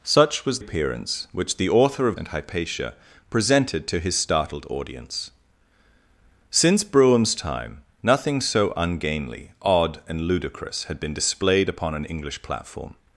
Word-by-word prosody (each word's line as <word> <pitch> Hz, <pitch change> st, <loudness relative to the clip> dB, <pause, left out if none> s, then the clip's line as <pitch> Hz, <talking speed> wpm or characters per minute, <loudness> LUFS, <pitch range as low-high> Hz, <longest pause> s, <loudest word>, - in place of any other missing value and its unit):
Such 150 Hz, +1 st, +5 dB
was 130 Hz, -1 st, -1 dB
appearance -, -, -4 dB
which -, -, -3 dB
the 95 Hz, -, 0 dB
author 135 Hz, 0 st, +4 dB
of 110 Hz, -, -1 dB
And -, -, -10 dB
Hypatia 85 Hz, -1 st, -5 dB, 0.4 s
presented 120 Hz, -, +2 dB
to 90 Hz, -, -1 dB
his 90 Hz, +1 st, -1 dB
startled 75 Hz, -4 st, 0 dB
audience. 70 Hz, -3 st, -7 dB, 1.2 s
Since 195 Hz, +5 st, +6 dB
Brougham's 125 Hz, -, +6 dB
time 75 Hz, -, -7 dB, 0.2 s
nothing 140 Hz, +1 st, +2 dB
so 125 Hz, -6 st, +2 dB
ungainly, 75 Hz, -6 st, -4 dB
odd, 80 Hz, -2 st, +2 dB
and 80 Hz, 0 st, -5 dB
ludicrous 90 Hz, +2 st, -3 dB
had -, -, -9 dB
been 75 Hz, -1 st, -6 dB
displayed 95 Hz, +4 st, +2 dB
upon 85 Hz, -3 st, -4 dB
an 75 Hz, 0 st, -6 dB
English 75 Hz, -4 st, -8 dB
platform. -, -, -10 dB
90 Hz, 135 wpm, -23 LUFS, 80-130 Hz, 1.2 s, Since